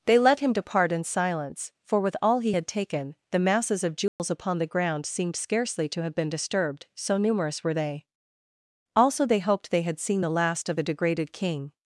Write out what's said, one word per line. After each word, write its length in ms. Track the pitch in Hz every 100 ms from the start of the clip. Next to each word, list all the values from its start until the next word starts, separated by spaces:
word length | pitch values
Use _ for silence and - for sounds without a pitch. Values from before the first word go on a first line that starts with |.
They 120 | - 240
let 220 | 247 285
him 140 | 277
depart 380 | 214 - 202 175
in 120 | 170
silence, 680 | 165 196 180 165 139 - - _
for 160 | - 214
with 180 | 196 -
all 180 | 214 247
he 140 | 226
had 160 | 185 165
taken, 480 | 208 196 147 139 - _
the 80 | 180
masses 440 | 185 214 - 196
of 140 | 175 160
jewels 340 | 196 - 170
upon 260 | 170 190 175
the 100 | 160
ground 380 | 180 175 151
seemed 300 | 147 - 180
scarcely 540 | 165 - 220 240 - 151
to 140 | -
have 120 | 165
been 140 | 160 156
disturbed, 580 | 156 - 196 160 143 -
so 220 | - - 196
numerous 460 | 208 214 156 -
were 100 | 165
they. 320 | 160 151 147 _ _ _ _ _ _ _ _ _
Also 300 | - 262 -
they 140 | 269 208
hoped 320 | 185 202 -
they 100 | 175
had 180 | 170 160
seen 220 | - 196
the 100 | 170
last 380 | 165 170 170 -
of 100 | 160
the 80 |
degraded 480 | 151 151 170 165 156
King. 400 | - 185 151 143 _